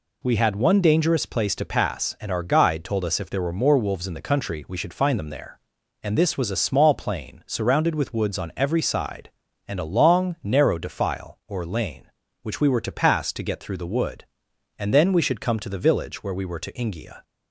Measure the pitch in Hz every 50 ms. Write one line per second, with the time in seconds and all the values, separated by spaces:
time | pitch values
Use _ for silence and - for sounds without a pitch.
0 | _ _ _ _ - 127 120 98 117 110 98 101 113 156 196 202 170 160 151 160
1 | 151 160 165 156 - - - 120 107 101 - - 98 - - 127 104 69 - -
2 | - - - _ 110 98 95 87 85 90 147 156 139 90 80 82 80 - 104 98
3 | 87 82 - - 95 - - 95 90 85 87 95 120 143 147 131 107 101 98 87
4 | 87 98 85 71 - - 143 143 - - 85 76 69 - 92 87 - 87 - -
5 | 139 147 135 98 82 76 71 - - - - _ _ _ _ _ _ _ _ _
6 | - 104 104 131 180 175 - - 123 98 95 - - - - 131 151 156 139 -
7 | - 117 98 78 65 65 64 - _ - - - 110 117 131 156 156 165 160 151
8 | 139 - - 113 107 104 95 - 87 82 - - 135 139 160 165 - - - 98
9 | 76 - - - - - _ _ _ _ _ _ _ - 101 92 80 78 90 113
10 | 139 165 175 180 185 185 170 _ - 98 117 139 147 113 87 85 - - - -
11 | 107 87 69 - - 71 - _ _ _ 104 92 87 85 98 117 110 82 69 69
12 | - _ _ _ _ _ _ _ _ 107 - - 147 143 127 117 - - - -
13 | - 156 117 82 71 - - - 92 98 90 - - - 98 87 87 85 98 127
14 | 107 73 65 - - _ _ _ _ _ _ _ _ _ _ - 104 104 113 143
15 | 170 190 185 175 151 - 165 - - 127 113 107 - - 98 90 104 156 139 92
16 | 67 65 - - - 101 90 95 95 87 87 80 - 98 - - 120 110 87 80
17 | 57 50 - - _ _ _ _ _ _